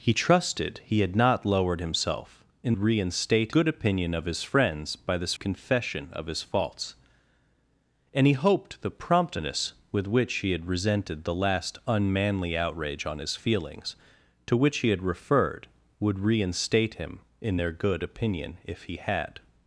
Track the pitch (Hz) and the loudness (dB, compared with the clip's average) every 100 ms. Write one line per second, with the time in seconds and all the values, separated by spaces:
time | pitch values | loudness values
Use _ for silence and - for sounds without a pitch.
0 | - 113 - 180 - - 80 - - 107 | 2 2 4 4 4 -4 -4 -6 -2 2
1 | 95 98 123 120 104 98 92 85 87 82 | 2 4 4 4 2 2 2 0 -2 -2
2 | - 71 - - _ _ 127 104 107 110 | -2 -4 -6 -20 _ _ 0 2 4 2
3 | 90 - - 113 110 151 160 151 107 95 | 0 -2 2 2 4 2 2 0 0 2
4 | 85 82 82 80 - 139 113 78 73 - | 0 -2 -2 -6 0 2 2 -2 -8 -8
5 | - 90 87 - - 92 - 123 - - | -4 -2 -2 -4 -4 -6 -2 -2 -2 -8
6 | 71 - 80 80 - 101 82 - - - | -8 -10 -8 -8 -2 -2 -2 -6 -12 -12
7 | _ _ _ _ _ _ _ _ _ _ | _ _ _ _ _ _ _ _ _ _
8 | _ 139 139 135 185 190 - - 98 - | _ 2 4 4 4 2 0 -8 -8 -8
9 | - 175 175 - 76 - - - _ 104 | 0 0 2 -4 -4 -4 -6 -10 _ -4
10 | 95 120 120 - 98 85 85 90 101 104 | 0 0 0 -2 -2 -2 -2 -2 2 0
11 | 98 80 85 87 98 92 - - - 110 | -2 -6 -4 0 0 0 -4 -8 -2 0
12 | 98 98 101 98 87 82 85 78 76 73 | 2 2 2 0 -2 -2 -2 -2 -6 -6
13 | 78 76 76 - 113 107 73 - - - | -6 -6 -8 -4 0 0 -2 -12 -14 -16
14 | - _ _ _ - 120 143 - 117 95 | -20 _ _ _ -2 2 2 2 0 0
15 | 92 85 - 139 80 - - _ _ _ | -2 -4 0 2 2 -4 -16 _ _ _
16 | 104 95 104 113 92 90 - 113 110 - | -2 0 2 2 0 -2 0 2 0 -4
17 | 80 - _ _ 113 90 85 82 101 85 | -10 -12 _ _ -2 0 -2 -2 -2 -2
18 | 87 - 113 87 - 87 - 87 - 85 | -4 -4 -4 -2 -6 -12 -12 -12 -10 -8
19 | - 92 - - _ _ | -4 -4 -4 -12 _ _